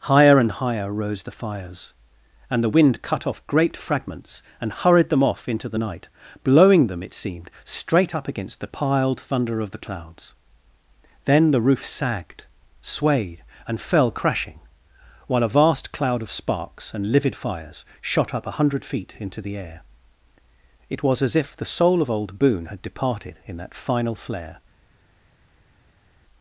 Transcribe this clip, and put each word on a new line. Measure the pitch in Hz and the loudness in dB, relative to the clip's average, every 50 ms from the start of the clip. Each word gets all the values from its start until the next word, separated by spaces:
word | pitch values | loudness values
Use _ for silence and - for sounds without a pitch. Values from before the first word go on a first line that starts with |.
| - | 0
Higher | - 139 143 147 143 143 135 | 4 6 8 10 10 8 8
and | 120 113 - | 6 2 0
higher | - 131 123 117 107 98 101 | -2 -4 -4 -2 -4 -4 -4
rose | 104 107 104 104 107 101 - | -4 -4 -4 -4 -6 -6 -8
the | - - | -14 -12
fires, | - 123 107 104 101 92 90 90 - - - _ _ _ _ _ _ _ _ _ _ _ _ | -8 -8 -8 -8 -8 -10 -12 -14 -16 -18 -20 _ _ _ _ _ _ _ _ _ _ _ _
and | 127 117 113 | -2 0 0
the | 110 | 2
wind | 110 160 156 139 113 - - | 4 6 6 6 4 0 -4
cut | - - - - | -4 -4 -4 -2
off | 135 110 - _ | -6 -6 -8 _
great | - 135 151 165 160 - | 0 0 2 2 2 -2
fragments | - - - 151 131 - - 82 - - - - - _ _ _ _ | -8 -6 -4 -4 -4 -4 -8 -12 -12 -14 -16 -18 -18 _ _ _ _
and | 120 113 - | -8 -8 -8
hurried | - - 180 175 175 160 - | 0 4 6 6 6 6 4
them | 160 135 | 2 2
off | 139 123 98 - - | 2 2 0 -2 -4
into | - 113 110 - 110 | -6 -6 -4 -6 -4
the | 110 | -4
night, | 110 113 107 85 98 - _ _ _ - - - - _ | -4 -4 -4 -6 -10 -14 _ _ _ -20 -20 -20 -4 _
blowing | 131 131 151 185 196 196 175 131 | 4 8 8 8 8 8 6 4
them, | 95 92 85 92 | 4 0 -6 -8
it | - - | -8 -10
seemed, | - - 107 87 87 85 - _ - - | -8 -8 -8 -8 -8 -14 -18 _ -20 -16
straight | - - - - - 160 175 190 170 - | -12 -12 -12 -4 2 2 2 2 2 -4
up | 151 131 - | -6 -6 -6
against | 135 - 95 92 - _ | -6 -6 -8 -8 -8 _
the | 131 - | -12 -12
piled | - - 147 135 139 135 131 131 131 123 | -6 -4 -2 0 2 2 2 0 -2 -4
thunder | - - 139 123 123 117 117 110 | -4 -4 -2 -2 -2 -2 -2 -4
of | 110 98 | -4 -6
the | - | -8
clouds. | 107 - - 98 87 85 80 82 - - - _ _ _ _ _ _ _ _ _ _ _ _ _ _ _ _ _ _ _ | -12 -10 -10 -10 -10 -10 -14 -18 -20 -20 -20 _ _ _ _ _ _ _ _ _ _ _ _ _ _ _ _ _ _ _
Then | - 139 151 165 156 | 2 4 4 6 4
the | 143 123 | 4 4
roof | 110 131 135 - - | 4 4 2 2 0
sagged, | - - - 147 127 113 92 87 _ - - - _ _ _ _ _ _ _ | -10 -6 -4 -4 -4 -4 -6 -8 _ -20 -20 -20 _ _ _ _ _ _ _
swayed, | - - - - 147 151 147 127 104 87 82 - - - - - - | -10 -10 -6 -2 0 2 2 0 -2 -4 -10 -16 -20 -20 -20 -16 -8
and | - 113 107 | -8 -8 -8
fell | - - - 160 131 117 | -4 0 2 2 2 2
crashing, | - - - 160 113 - - - - - - - _ _ _ _ _ _ - - - - - | 0 -2 -2 -2 -2 -2 -8 -10 -14 -20 -20 -20 _ _ _ _ _ _ -20 -20 -20 -20 -6
while | - 127 123 120 | -2 0 0 2
a | 107 | 2
vast | 104 143 151 165 160 - - - | 4 4 6 6 4 0 -6 -12
cloud | - - 143 127 123 117 110 | -6 -4 -2 -2 -2 -4 -6
of | - | -8
sparks | - - - - 110 87 85 - - - - - - | -10 -6 -4 -4 -4 -4 -6 -12 -14 -16 -14 -10 -6
and | 110 101 104 | -6 -2 2
livid | 120 143 139 135 117 | 2 2 2 0 -4
fires | - - 120 92 82 80 78 - - - _ - _ | -4 -6 -6 -6 -6 -10 -12 -16 -18 -18 _ -20 _
shot | - - - 160 127 - - | -8 -2 -2 -2 -2 -2 -4
up | 117 - | -8 -6
a | 107 | -8
hundred | - - 151 143 139 135 - | -2 0 2 2 2 -2 -6
feet | - - 113 92 - - | -4 -6 -6 -6 -8 -12
into | - 107 95 - - | -10 -10 -8 -8 -8
the | 95 101 101 | -8 -8 -8
air. | 101 92 82 82 87 - _ _ _ _ _ _ _ _ _ _ _ _ _ _ _ _ _ _ _ _ _ | -8 -10 -12 -14 -18 -20 _ _ _ _ _ _ _ _ _ _ _ _ _ _ _ _ _ _ _ _ _
It | - 123 | -8 -2
was | - 135 127 - 139 | 0 0 0 2 0
as | 120 - | 0 0
if | 160 139 - - | 0 -2 -2 -8
the | - - | -10 -8
soul | - - - 170 175 185 175 151 | -8 -2 2 2 4 4 2 0
of | 123 | 0
old | 113 107 104 95 95 | -2 -4 -4 -6 0
Boone | 95 135 139 110 87 82 | 2 2 4 4 2 -4
had | - 104 98 - | -8 -12 -12 -12
departed | 92 _ - 131 131 117 107 - - 85 _ _ | -12 _ -4 -2 -2 -2 -4 -8 -14 -16 _ _
in | - 92 | -14 -12
that | 85 87 - - | -12 -12 -14 -14
final | - - - 123 120 120 117 113 | -10 -4 -2 -2 0 0 -2 -4
flare. | - - - 110 87 82 80 82 - _ _ _ _ _ _ _ _ _ _ _ _ _ _ _ _ _ _ _ _ _ _ _ _ _ _ _ _ _ _ _ _ _ _ _ _ | -6 -8 -8 -8 -8 -8 -12 -16 -20 _ _ _ _ _ _ _ _ _ _ _ _ _ _ _ _ _ _ _ _ _ _ _ _ _ _ _ _ _ _ _ _ _ _ _ _